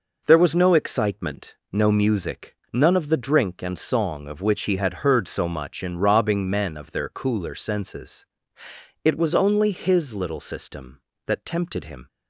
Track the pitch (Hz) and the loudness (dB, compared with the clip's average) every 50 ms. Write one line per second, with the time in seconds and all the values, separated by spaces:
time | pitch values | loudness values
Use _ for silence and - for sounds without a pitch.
0 | _ _ _ _ _ - 160 165 175 160 139 175 180 185 180 156 - - - - | _ _ _ _ _ 6 6 8 6 4 4 4 4 6 4 4 2 2 0 0
1 | 110 104 98 _ 87 78 71 - - - _ _ _ _ - 104 107 107 104 104 | 0 0 -2 _ -6 -6 -6 -8 -16 -20 _ _ _ _ 0 2 4 4 4 4
2 | 104 107 107 98 85 82 69 _ - - _ _ _ _ - 120 139 170 185 185 | 4 2 2 0 -2 -4 -6 _ -14 -20 _ _ _ _ 0 2 4 4 4 2
3 | 151 147 156 139 117 135 147 147 113 92 85 - 92 90 92 - - - 131 117 | 2 0 -2 -2 0 2 2 2 2 2 -4 -6 -6 -6 -4 -4 -4 -2 0 0
4 | 107 87 78 73 73 73 76 73 92 107 104 - - - 98 92 98 92 87 - | 0 -2 -4 -6 -8 -10 -8 -2 0 0 0 0 0 -2 -2 0 0 -2 -2 0
5 | - 143 135 120 98 - - - 90 85 85 78 73 73 - - 95 90 87 85 | 2 2 2 2 0 -2 -4 -2 -2 -2 -2 -4 -6 -8 -8 -8 -8 -6 -2 0
6 | 95 101 104 113 110 107 104 101 95 92 98 104 101 90 78 76 73 - - 78 | 2 4 4 4 4 2 0 0 0 -2 -2 -2 -2 -4 -6 -8 -12 -8 -6 -6
7 | 73 71 _ - - 131 120 101 85 78 71 - - - 107 104 98 - - 71 | -6 -6 _ -4 -4 -2 -2 -2 -4 -6 -6 -6 -4 -2 -2 -2 -4 -6 -8 -10
8 | 65 - - - - _ _ _ _ _ _ - - - - - - _ _ _ | -10 -10 -12 -12 -12 _ _ _ _ _ _ -20 -20 -18 -18 -20 -20 _ _ _
9 | _ 156 - - 170 151 156 - 190 202 208 208 214 214 190 - - 185 185 175 | _ 0 2 2 0 0 2 2 2 4 2 2 2 0 -2 -2 0 2 2 2
10 | 156 131 117 101 92 80 80 73 - - - 73 - - - 71 67 65 65 _ | 0 -2 -4 -4 -4 -4 -4 -6 -6 -8 -8 -8 -8 -10 -10 -12 -12 -14 -18 _
11 | _ _ _ _ _ - 110 - _ - 165 170 175 170 - 90 80 78 71 64 | _ _ _ _ _ -4 -4 -4 _ -4 -4 -2 -4 -2 -4 -8 -6 -6 -12 -14
12 | 64 _ _ _ _ | -14 _ _ _ _